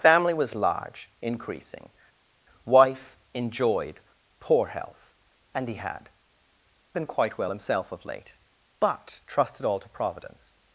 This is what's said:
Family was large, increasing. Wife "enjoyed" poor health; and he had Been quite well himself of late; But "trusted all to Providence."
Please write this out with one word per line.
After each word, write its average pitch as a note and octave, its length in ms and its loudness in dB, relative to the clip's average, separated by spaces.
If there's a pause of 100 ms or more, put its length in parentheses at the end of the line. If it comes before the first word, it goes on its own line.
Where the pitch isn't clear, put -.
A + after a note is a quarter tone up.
Family E3+ 320 6
was D3 220 -4
large, - 560 -4 (100)
increasing. - 680 -8 (760)
Wife C3 500 6 (160)
"enjoyed" A2 680 -2 (380)
poor A#2+ 280 4
health; - 480 -12 (400)
and C3 120 -4
he A2 100 -8
had - 340 -10 (840)
Been D#3+ 120 -4
quite A2+ 300 -2
well G2 140 -2
himself G2+ 420 -4
of F2+ 140 -14
late; - 320 -12 (420)
But - 460 -2
"trusted - 400 -2
all G2+ 140 0
to - 100 -16
Providence." - 680 -8 (160)